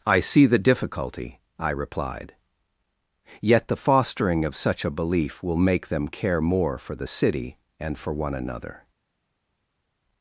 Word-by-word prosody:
I 95 -3 +6
see 140 +9 +7
the 120 -1 +5
difficulty, 90 - -1 0.2
I 80 -1 -2
replied; 70 0 -6 1.1
yet 115 +2 +4
the - - -1
fostering 110 - +2
of 75 -3 -4
such - - -1
a - - -1
belief 80 -1 -2
will 85 -3 -2
make 90 0 +2
them 75 -3 -2
care 85 0 -2
more 90 +3 0
for - - -10
the - - -8
city 60 +1 -1 0.2
and 75 -2 -6
for 75 - -6
one 75 -2 -4
another. 60 -2 -9
80 Hz, 145 wpm, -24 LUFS, 75-95 Hz, 1.1 s, see